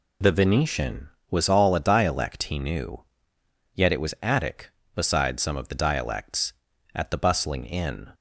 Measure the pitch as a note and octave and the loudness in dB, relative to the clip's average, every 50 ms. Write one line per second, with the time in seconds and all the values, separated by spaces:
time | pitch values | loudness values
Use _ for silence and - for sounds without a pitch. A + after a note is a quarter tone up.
0 | _ _ _ _ G2 G2+ E2+ G2 F#2+ F#2+ G2+ - F3 D3+ - - D2+ B2 G#2+ B1 | _ _ _ _ 2 4 6 6 4 6 6 4 2 0 -2 -4 -4 -4 -4 -8
1 | C#2+ - _ _ _ _ - E2+ E2 - F#2+ G2+ G2+ G2 F2+ E2 C#2+ - G2+ A#2 | -14 -16 _ _ _ _ -2 0 2 4 4 6 6 6 4 2 4 4 4 4
2 | G#2+ E2+ C2+ C2+ A#1+ - - - - - D#2 C#2+ C#2 C#2 E2 D#2+ B1 - - - | 4 2 0 -2 -4 -6 -6 -10 -8 -6 -6 -4 -4 -4 -4 -4 -6 -8 -10 -14
3 | _ _ _ _ _ _ _ _ _ _ _ _ _ _ _ - F#2 F2+ E2 C2 | _ _ _ _ _ _ _ _ _ _ _ _ _ _ _ 2 2 4 4 2
4 | D#2 D#2 - _ - A2 C3+ C3 - C2+ - - - - _ _ _ _ _ - | -2 -6 -6 _ -4 -2 -2 0 -2 -4 -8 -10 -20 -20 _ _ _ _ _ -6
5 | - - - D2+ C#2 C2 B1+ C2 - D#2+ D2 C2+ B1+ - C2+ B1+ D2+ D2+ D2 C2+ | -2 0 0 0 0 0 -2 -4 -6 -4 -4 -6 -8 -8 -6 -2 -2 0 0 -2
6 | A#1+ A#1 G#1+ - - _ - - - - _ _ _ _ _ _ _ _ _ - | -4 -4 -6 -8 -8 _ -6 -6 -6 -6 _ _ _ _ _ _ _ _ _ -8
7 | D#2 - E2 D2 - F2+ F2+ - - D2+ C#2+ B1+ B1 B1 F2 F2+ F2 D2+ A#1 G1+ | -4 -4 -4 0 2 0 2 0 -2 -4 -6 -8 -8 -6 -6 -4 -4 -4 -6 -8
8 | A1+ B1 - _ | -12 -16 -20 _